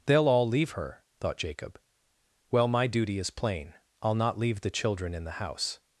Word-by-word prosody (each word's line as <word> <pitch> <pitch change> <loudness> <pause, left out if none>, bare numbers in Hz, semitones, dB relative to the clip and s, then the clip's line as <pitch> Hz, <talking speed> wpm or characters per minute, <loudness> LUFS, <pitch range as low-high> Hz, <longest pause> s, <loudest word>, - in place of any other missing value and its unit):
"They'll 150 +1 +7
all 125 -2 +6
leave 140 +7 +2
her," - - -8 0.2
thought - - -3
Jacob; - - -7 0.7
"well, 120 -1 +5
my 120 +1 +3
duty 110 -4 0
is 90 -1 -1
plain; 95 -9 -4 0.3
I'll 110 0 +2
not 115 -1 +1
leave 115 -3 0
the 100 - -2
children 95 -5 -1
in 85 -1 -7
the 80 - -8
house." - - -3
115 Hz, 190 wpm, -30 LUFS, 100-120 Hz, 0.7 s, They'll